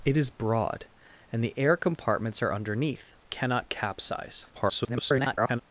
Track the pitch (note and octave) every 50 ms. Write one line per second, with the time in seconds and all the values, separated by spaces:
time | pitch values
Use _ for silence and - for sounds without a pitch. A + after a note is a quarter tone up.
0 | - D3 C3+ D#3 C#3+ B2 - - A2+ G#2+ A2+ A2+ G#2 - - - - - - -
1 | - - - - - - - A2+ A#2 A2+ - C3 C3+ C#3+ F3 E3+ - F3+ E3 -
2 | - - G#2+ - G#2 A2+ G#2 - A#2+ F2+ D#2 G#2 G#2+ G#2+ G#2 A2+ D3 D#3 B2+ -
3 | - - - - _ - - - C3+ B2 B2 B2 - - - - - G2+ F#2+ -
4 | - - - - - - - - - - - - - G2 - - A2+ G#2+ A#2+ B2
5 | - - C#3+ C3 C3+ C3+ - - A2+ - A#2+ A#2+ _ _